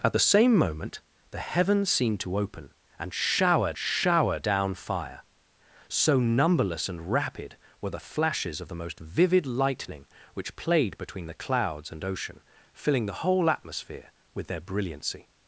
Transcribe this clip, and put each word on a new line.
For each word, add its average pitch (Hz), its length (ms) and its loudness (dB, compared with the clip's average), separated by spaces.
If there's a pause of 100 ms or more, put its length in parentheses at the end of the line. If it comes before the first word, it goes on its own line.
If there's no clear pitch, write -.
At 113 120 2
the 107 60 2
same 233 380 6
moment 85 440 0 (320)
the 90 80 -6
heavens 196 500 0
seemed 110 300 0
to 92 180 -2
open 82 320 -4 (300)
and 87 120 -6
shower 151 640 2
shower 139 640 2
down 98 380 0
fire, 80 480 -6 (680)
so 135 300 2
numberless 120 680 4
and 85 240 -6
rapid 110 460 -4 (240)
were 101 80 -2
the 82 100 -6
flashes 120 640 -4
of 82 80 -10
the 87 60 -6
most 85 220 -6
vivid 156 480 2
lightning 135 600 -2 (280)
which - 220 -6
played 151 400 2
between 90 300 -8
the 82 80 -10
clouds 90 580 -2
and 80 120 -10
ocean, - 360 -6 (320)
filling 127 340 0
the 95 140 -4
whole 180 300 2
atmosphere - 600 -6 (220)
with 90 140 -6
their 85 140 -4
brilliancy. 90 680 -6 (200)